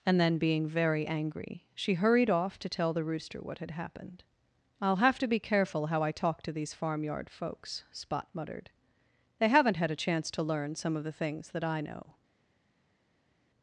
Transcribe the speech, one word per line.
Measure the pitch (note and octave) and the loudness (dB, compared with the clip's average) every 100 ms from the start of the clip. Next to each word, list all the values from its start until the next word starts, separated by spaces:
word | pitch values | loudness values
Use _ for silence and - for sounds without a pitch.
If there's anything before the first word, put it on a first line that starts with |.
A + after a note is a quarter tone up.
And | - F3+ | 4 4
then, | E3 E3 | 4 4
being | D#3+ D#3 D#3 | 2 2 0
very | D#3+ E3 D#3 D#3 | 2 2 2 0
angry, | D#3+ D#3 D3+ - - _ - | -2 -2 -6 -10 -12 _ -6
she | - | -2
hurried | E3+ G#3+ A#3+ A#3 | 2 6 6 6
off | E3+ F#3 - | 2 0 -4
to | F#3 | -8
tell | - E3 | 0 0
the | E3 | 0
rooster | D#3 D#3+ - - | -2 -4 -6 -10
what | - - | -10 -8
had | - | -8
happened. | D#3 - - F#3 F3+ _ _ _ _ _ _ | -8 -8 -10 -14 -16 _ _ _ _ _ _
"I'll | G3 F#3+ | 0 4
have | B3+ - | 4 4
to | B3 | 0
be | A3+ | 0
careful | - G#3 F#3 D#3 D3+ | 2 2 2 0 0
how | D#3+ | 0
I | D#3 | 0
talk | - F3 D#3 | 0 -2 -2
to | - | -6
these | D#3 D3+ | -6 -6
farmyard | - D#3+ D3+ D3+ D3+ - | -4 -4 -2 -2 -4 -8
folks," | - E3 - - - - | -8 -8 -8 -10 -12 -12
Spot | - - D3 - | -16 -6 -6 -6
muttered. | E3+ D#3 - - _ _ _ _ _ _ _ | -10 -8 -10 -14 _ _ _ _ _ _ _
"They | A3 | 4
haven't | C#4+ B3 E3 | 6 4 2
had | E3 | -2
a | D3+ | 0
chance | - E3 D3+ | 0 0 0
to | - | -4
learn | D#3 D#3 C#3+ D#3 | -2 -2 -4 -4
some | E3 D#3 | -4 -2
of | |
the | D3+ | -4
things | D#3 D#3+ D#3 - | -4 -4 -4 -8
that | E3+ | -4
I | E3 D#3 | -2 -4
know. | D3 - - _ _ _ _ _ _ _ _ _ _ _ _ _ _ _ | -6 -10 -14 _ _ _ _ _ _ _ _ _ _ _ _ _ _ _